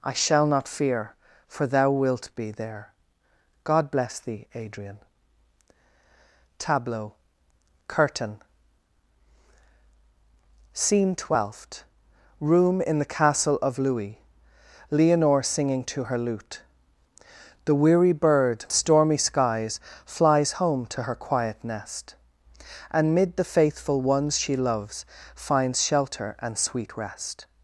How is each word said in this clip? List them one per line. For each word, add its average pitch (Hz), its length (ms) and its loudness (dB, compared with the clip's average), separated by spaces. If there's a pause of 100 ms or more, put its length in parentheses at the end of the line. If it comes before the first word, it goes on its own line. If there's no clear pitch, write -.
I 135 100 -6
shall 151 340 2
not 143 200 0
fear, 123 460 -4 (340)
for - 200 -4
thou 135 240 2
wilt 135 440 0
be 110 140 -6
there. 107 440 -12 (680)
God 156 280 2
bless 127 280 -2
thee, 110 360 -10
Adrian. 104 440 -12 (1600)
Tableau. 117 560 -4 (760)
CURTAIN. 120 520 -2 (2250)
SCENE 196 420 2
TWELFTH. - 680 -4 (560)
Room 180 420 2
in 156 180 0
the 147 60 0
castle 147 560 2
of 131 160 -2
Louis. 120 420 -2 (720)
Leonore 156 540 4
singing 135 420 -2
to 131 200 -6
her 123 120 -4
lute. 120 440 -6 (1040)
The 151 100 2
weary 170 380 4
bird 139 580 2
stormy 156 460 4
skies, 113 640 -2 (240)
Flies 151 500 2
home 139 340 -2
to - 160 -8
her 127 100 -6
quiet 117 500 -4
nest, - 520 -10 (720)
And 156 240 2
'mid 180 220 2
the 180 80 -2
faithful 151 580 0
ones 139 380 0
she 139 160 -2
loves, 113 500 -4 (300)
Finds 131 440 0
shelter 135 600 -2
and 113 180 -6
sweet - 400 -6
rest. - 480 -12 (180)